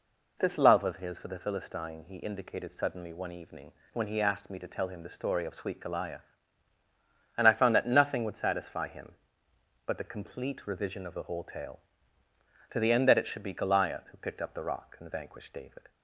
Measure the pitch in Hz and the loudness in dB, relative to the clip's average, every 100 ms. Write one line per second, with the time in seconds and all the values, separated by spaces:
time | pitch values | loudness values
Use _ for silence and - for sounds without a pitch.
0 | _ _ _ _ 180 - 131 104 98 - | _ _ _ _ 0 8 8 8 4 -2
1 | 90 87 95 92 104 98 - 87 82 80 | -6 -6 -6 -4 -2 -4 -4 -6 -6 -8
2 | 80 92 107 98 92 95 90 - 95 90 | -10 -8 -6 -6 -6 -6 -8 -4 -4 -2
3 | 85 82 90 87 82 76 73 _ _ 123 | -10 -8 -8 -8 -12 -14 -16 _ _ -4
4 | 107 107 104 98 - 95 90 - 95 87 | -2 2 2 0 -6 -8 -6 -2 -2 -4
5 | 82 - 107 90 82 - 104 - 87 87 | -10 -4 0 0 -2 -6 -6 -6 -4 -4
6 | 90 73 _ _ _ _ _ _ _ _ | -4 -8 _ _ _ _ _ _ _ _
7 | _ _ _ - 113 107 127 110 120 135 | _ _ _ 6 6 8 4 4 6 4
8 | 143 127 113 - 101 90 - 87 78 85 | 4 0 -2 -2 -2 -2 -4 -6 -6 -8
9 | - - _ _ _ _ _ _ - 101 | -16 -20 _ _ _ _ _ _ -4 -4
10 | - 107 95 - 131 - - 92 98 98 | -4 -6 -8 -6 -6 -4 -6 -4 -4 -4
11 | 92 87 82 85 82 82 71 - _ _ | -6 -6 -4 -6 -6 -8 -8 -10 _ _
12 | _ _ _ _ _ _ - 123 113 120 | _ _ _ _ _ _ -6 0 4 6
13 | 131 113 - - 101 90 95 98 90 71 | 8 6 4 -6 -8 -4 2 4 2 -2
14 | - - - - - - 80 65 - - | -10 -8 -8 -6 -8 -4 -4 -6 -8 -16
15 | 82 78 73 - - 69 67 - - _ | -8 -8 -8 -14 -12 -12 -12 -18 -20 _